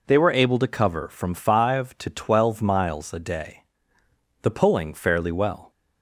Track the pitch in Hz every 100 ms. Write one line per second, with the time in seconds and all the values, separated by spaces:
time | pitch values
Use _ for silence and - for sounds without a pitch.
0 | - 143 170 131 127 123 127 - 104 82
1 | 73 - 90 87 - 107 117 135 127 -
2 | 107 - - 110 117 110 107 95 90 76
3 | - 85 85 82 78 - _ _ _ _
4 | _ _ _ _ 120 - 196 139 78 78
5 | 92 85 85 87 101 82 - _ _ _